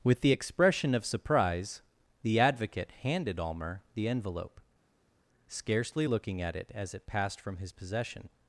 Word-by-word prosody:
With 125 0 +5
the 140 - +7
expression 165 0 +4
of 120 -4 +2
surprise 90 +3 +1 0.4
the 115 +1 +3
Advocate 110 -9 +3
handed 145 - -1
Almer 85 +2 -5
the 110 +1 -1
envelope, 100 -8 -4 0.9
scarcely 115 +8 0
looking 110 -8 -1
at 85 -1 -4
it - - -9
as 100 -3 -6
it 95 - -12
passed 100 -1 -2
from 95 -3 -9
his 95 -1 -9
possession. 110 +6 -6
105 Hz, 150 wpm, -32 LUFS, 95-125 Hz, 0.9 s, the